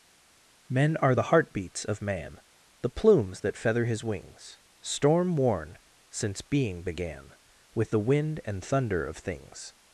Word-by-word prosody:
Men 150 +4 +3
are 130 -3 +4
the 115 -2 +3
heartbeats 105 - +2
of 105 0 -4
man, 95 -9 -6 0.4
the 120 - -1
plumes 130 - +4
that - - -2
feather 120 0 +1
his 115 -1 -2
wings, 110 -4 -9 0.2
Storm 170 +4 +3
worn, 115 - 0 0.3
since 100 -3 -4
being 115 -12 -2
began, 85 -6 -8 0.4
with 110 0 -2
the 110 - +3
wind 150 +8 +1
and 100 -4 -7
thunder 120 - 0
of - - -9
things. - - -10
115 Hz, 145 wpm, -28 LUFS, 95-140 Hz, 0.4 s, are